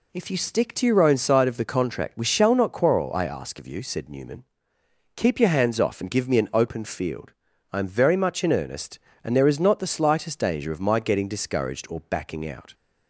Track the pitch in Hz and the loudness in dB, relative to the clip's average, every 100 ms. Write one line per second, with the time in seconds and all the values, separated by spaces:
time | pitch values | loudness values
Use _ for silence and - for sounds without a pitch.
0 | _ 180 - 190 - - 233 - 247 202 | _ -12 -6 -6 -2 -2 -2 0 2 6
1 | 156 135 - 135 127 120 110 131 123 - | 6 4 4 4 4 0 -2 0 0 -2
2 | 82 - 117 - 214 254 226 - 165 104 | -6 -4 -4 2 4 4 0 2 2 2
3 | 69 92 85 69 - - 64 78 131 - | 0 -2 -4 -6 -12 -14 -10 -10 -6 -8
4 | 67 69 64 123 _ _ _ _ _ _ | -8 -14 -12 -14 _ _ _ _ _ _
5 | _ - 240 - 214 156 120 113 82 - | _ 0 0 2 2 4 2 2 0 -2
6 | 92 127 127 123 104 110 120 113 107 - | -2 -2 2 2 4 0 0 -2 -10 -6
7 | 87 60 - _ _ _ _ 98 98 101 | -6 -6 -14 _ _ _ _ -6 -4 2
8 | 135 185 190 180 175 117 67 71 - - | 2 2 -2 -2 0 0 -2 -10 -12 -18
9 | _ _ 113 123 143 143 185 208 190 - | _ _ 0 4 4 4 2 2 -2 0
10 | 151 160 - - 98 78 73 78 98 113 | 2 0 -4 -4 -2 -2 -4 -4 0 0
11 | 113 101 98 104 - 82 65 69 - 82 | 2 0 0 -6 -4 -4 -4 -8 -10 -12
12 | _ 85 73 80 78 64 - - _ _ | _ -6 -4 -10 -8 -10 -18 -20 _ _